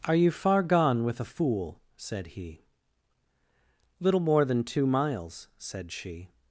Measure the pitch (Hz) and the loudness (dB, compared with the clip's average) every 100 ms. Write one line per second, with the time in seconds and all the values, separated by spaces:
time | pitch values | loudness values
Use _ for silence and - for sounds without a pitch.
0 | - 165 175 - 196 196 170 175 156 117 | 2 4 4 2 2 2 4 4 4 2
1 | 117 117 120 - 156 104 82 - _ _ | 0 -4 -8 -2 0 0 -4 -10 _ _
2 | - 104 87 98 85 78 _ _ _ _ | -8 -8 -8 -10 -12 -14 _ _ _ _
3 | _ _ _ _ _ _ _ _ _ _ | _ _ _ _ _ _ _ _ _ _
4 | 180 185 160 151 139 120 117 147 135 131 | 0 2 4 4 4 0 0 0 2 2
5 | 147 110 85 - - _ - 98 87 - | 0 -4 -8 -14 -20 _ -12 -10 -10 -12
6 | 92 85 90 _ _ | -10 -12 -16 _ _